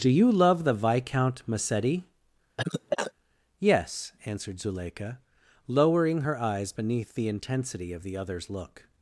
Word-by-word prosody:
do 130 - +5
you 205 - +7
love 180 -4 +6
the 135 -4 +4
Viscount 125 +3 +1
Massetti?" 115 - 0 1.5
"Yes," - - +2
answered 100 -2 -7
Zuleika, 100 +5 -7 0.5
lowering 160 +3 +4
her 150 -2 -2
eyes 100 -4 -2
beneath 115 0 -3
the 115 -4 -2
intensity 105 -3 -4
of 85 0 -11
the 95 0 -8
other's 95 -3 -7
look. 95 -3 -11
115 Hz, 125 wpm, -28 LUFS, 100-135 Hz, 1.5 s, you